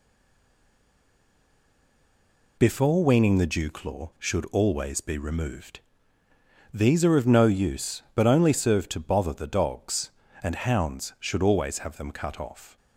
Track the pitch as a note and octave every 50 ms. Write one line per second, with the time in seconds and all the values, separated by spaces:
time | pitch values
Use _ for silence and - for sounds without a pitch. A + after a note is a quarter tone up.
0 | _ _ _ _ _ _ _ _ _ _ _ _ _ _ _ _ _ _ _ _
1 | _ _ _ _ _ _ _ _ _ _ _ _ _ _ _ _ _ _ _ _
2 | _ _ _ _ _ _ _ _ _ _ _ _ B2+ A2+ - - C3+ C#3+ E3 F#3
3 | F3+ C#3 B2 A#2 A2+ G#2 G2 F#2 F2+ D#2+ - E2+ D#2 D2+ - - - D2 C2 C2
4 | D2 - _ _ - - - E2+ - - - G2 G#2+ G#2+ D#2 C#2+ C2+ C#2 C#2 -
5 | _ - D#2 C#2+ C#2+ D2+ D#2+ E2 D#2+ C#2+ B1+ C2 - - - - _ _ _ _
6 | _ _ _ _ _ _ _ _ _ _ _ _ _ _ - G2 G#2 A#2+ D#3 F3
7 | E3+ E3+ D#3+ D3 A#2 B2 A#2+ A#2 A#2 A2 G2 F#2+ G2 E2 C2+ C2+ - - - -
8 | _ _ _ - A2 A#2 C3 D#3 F3 D#3+ C3 - - A#2+ G#2+ G2 F2 - - E2
9 | D#2 - F#2+ G2+ F#2+ D#2+ D2 - D#2 D2 - G2 E2+ C#2 B1+ - _ - - -
10 | - - _ _ _ _ _ - - F2+ D#2+ - - B2 B2 G#2 E2+ D2+ C2+ C2+
11 | - - - _ - - - F#2 F#2 G2+ G#2 F2 C#2+ C#2+ - - - D#2+ D2 -
12 | D2+ D2 - - - D#2 - - C#2 - - - - - _ _ _ _ _